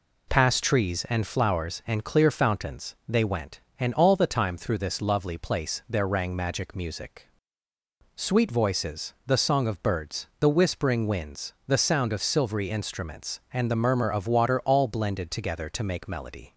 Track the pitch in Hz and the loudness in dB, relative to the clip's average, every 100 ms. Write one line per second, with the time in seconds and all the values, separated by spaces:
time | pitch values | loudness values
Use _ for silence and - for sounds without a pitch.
0 | _ _ - 135 127 - - 135 95 87 | _ _ 2 4 4 2 2 2 2 -4
1 | - 117 101 - 110 87 82 - - 110 | -2 -2 0 0 2 2 -2 -8 -4 -4
2 | - 156 156 - 123 104 - 120 - - | 2 4 4 4 0 0 -6 -10 -14 -14
3 | - 117 107 90 69 - _ _ 123 123 | -2 0 2 -2 -6 -18 _ _ -2 4
4 | 180 190 180 - 95 87 - 104 92 - | 4 6 2 2 0 -2 -2 -2 -2 -2
5 | 101 101 92 85 - 101 78 - - 113 | 0 0 -2 -8 -4 -4 -2 -8 -4 -2
6 | 98 98 90 90 87 - 92 95 85 - | 0 0 0 -2 -4 -4 -8 -6 -6 -6
7 | - - _ _ _ _ _ _ _ _ | -12 -16 _ _ _ _ _ _ _ _
8 | _ - - 196 233 120 104 92 82 78 | _ -8 2 2 2 2 2 0 -4 -8
9 | - _ - 131 - 143 113 104 117 85 | -12 _ -2 0 2 2 0 -2 -2 -2
10 | 76 - - _ 147 151 180 - 139 120 | -4 -12 -12 _ 2 4 2 2 0 0
11 | 107 98 76 71 - _ - 135 - 156 | 0 -2 -4 -12 -14 _ -2 0 2 2
12 | 120 104 - - 117 107 95 107 - - | 2 0 0 0 0 -2 -2 -2 -4 -6
13 | 85 73 - - _ 127 120 113 120 127 | -8 -10 -12 -12 _ -4 0 2 2 2
14 | 110 104 98 117 117 127 - 135 131 110 | 0 -2 2 2 4 2 2 2 2 0
15 | 104 95 85 - 98 82 80 - 104 87 | -2 -2 -4 -4 -6 -6 -6 -4 -4 -4
16 | - 82 62 69 - | -6 -8 -8 -14 -16